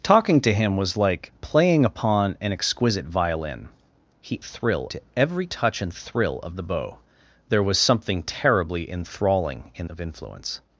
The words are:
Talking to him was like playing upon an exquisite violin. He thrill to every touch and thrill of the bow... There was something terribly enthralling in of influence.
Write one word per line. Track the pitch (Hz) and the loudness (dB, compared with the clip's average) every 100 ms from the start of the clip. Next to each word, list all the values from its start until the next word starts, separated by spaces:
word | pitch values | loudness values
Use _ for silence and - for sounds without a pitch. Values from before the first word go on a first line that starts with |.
Talking | - 214 214 151 | 6 4 6 4
to | 117 | 4
him | 101 107 98 | 2 2 2
was | 95 104 | 0 2
like | 98 90 - _ | 2 0 -6 _
playing | - 151 180 160 | 0 4 4 4
upon | 120 - 113 104 101 - | 2 2 2 2 2 -2
an | 104 | -6
exquisite | 92 - - 120 98 | -4 -4 0 0 0
violin. | 73 90 85 80 78 62 - _ _ _ _ _ | -2 -2 0 -2 -6 -10 -14 _ _ _ _ _
He | - - | -10 -10
thrill | - - 120 82 64 | -10 -2 0 0 -4
to | - _ | -10 _
every | - 147 180 180 | 0 0 0 -6
touch | - 117 - | -2 -2 0
and | 92 | -6
thrill | - - 117 95 65 | -8 -6 -2 0 -2
of | - 90 | -8 -10
the | |
bow... | 87 85 52 - _ _ _ _ _ | -4 -4 -6 -12 _ _ _ _ _
There | 107 | 2
was | 98 95 | 2 2
something | - 117 - 92 | 2 2 0 -4
terribly | - - 143 104 82 87 82 | -4 0 2 4 2 -4 -4
enthralling | 90 87 - 101 98 80 67 - | -8 -8 0 2 2 0 -6 -14
in | - 85 | -12 -10
of | 80 | -8
influence. | 85 78 50 50 - - _ | -10 -10 -14 -12 -12 -12 _